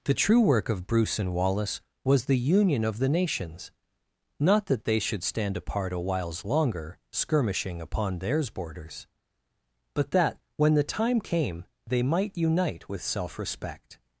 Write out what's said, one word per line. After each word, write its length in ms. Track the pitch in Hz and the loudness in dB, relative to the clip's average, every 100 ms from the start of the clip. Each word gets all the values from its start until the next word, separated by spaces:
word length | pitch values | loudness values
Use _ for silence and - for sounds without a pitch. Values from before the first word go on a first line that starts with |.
The 80 | - | 0
true 260 | - - 240 | 0 4 6
work 260 | 208 117 - | 6 4 2
of 200 | 98 87 | -4 2
Bruce 320 | 113 107 - | 2 2 0
and 120 | 95 | -2
Wallace 500 | 87 92 98 104 - _ _ | 0 0 0 -2 -6 _ _
was 220 | 131 139 | 2 2
the 120 | - 131 | 4 2
union 460 | 123 190 202 127 | 4 4 4 2
of 140 | 110 107 | 0 0
the 120 | 135 | 0
nations; 640 | 165 180 - 87 82 - _ _ _ _ _ _ _ | 0 0 -4 -6 -10 -16 _ _ _ _ _ _ _
not 260 | 151 208 | 2 2
that 200 | - 127 | 2 -2
they 120 | - 110 | 0 0
should 260 | - 98 | 0 -4
stand 320 | - - 101 | -4 -2 -2
apart 380 | 92 - 104 95 | -2 -4 -4 -2
a 60 | 90 | -2
whiles 440 | 92 92 87 85 | -2 -2 -4 -6
longer, 540 | 98 147 143 85 78 - _ | -2 0 0 -2 -8 -14 _
skirmishing 680 | - - 151 117 92 95 85 | -8 0 0 2 -2 -4 -6
upon 360 | 82 - 101 90 | -4 -2 -2 -2
theirs 320 | 95 151 139 | -2 -2 -2
borders; 560 | - 82 80 78 - - _ _ _ _ _ _ _ _ | -6 -8 -8 -12 -14 -18 _ _ _ _ _ _ _ _
but 160 | - 139 | -4 0
that, 280 | 180 147 - _ | 2 2 -2 _
when 180 | - 151 | 0 4
the 100 | 151 | 4
time 380 | 147 - 226 247 | 2 0 0 0
came, 440 | - 170 123 85 - _ | 0 -2 0 -4 -10 _
they 160 | - 127 | -2 0
might 340 | 127 170 202 | 2 0 -2
unite 540 | 170 160 165 175 85 - | 0 0 2 0 -4 -8
with 140 | 98 | -8
self 340 | - 101 90 - | -4 -4 -4 -6
respect. 640 | 101 - 85 - _ - _ _ | -8 -6 -8 -10 _ -20 _ _